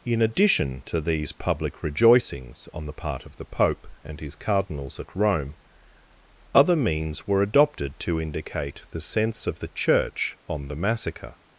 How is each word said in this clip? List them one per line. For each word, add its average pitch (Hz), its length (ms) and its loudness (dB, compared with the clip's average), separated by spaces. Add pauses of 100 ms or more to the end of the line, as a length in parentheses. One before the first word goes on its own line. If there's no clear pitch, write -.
In 117 180 0
addition 110 640 2
to - 140 -2
these 78 320 0
public 78 520 -2
rejoicings 76 880 2
on 78 140 -6
the 73 60 -8
part 71 320 -6
of - 100 -18
the - 100 -10
pope - 420 0 (160)
and 76 160 -10
his 76 160 -8
cardinals 80 640 -2
at - 160 -12
Rome, 87 400 0 (1000)
other 156 200 6
means 80 520 0
were 98 140 4
adopted 104 580 2
to 82 200 0
indicate 78 720 -6
the - 120 -6
sense - 440 -2
of 82 140 -2
the 85 80 -6
church - 680 0 (100)
on 73 200 -4
the 71 80 -6
massacre. 85 600 -4 (240)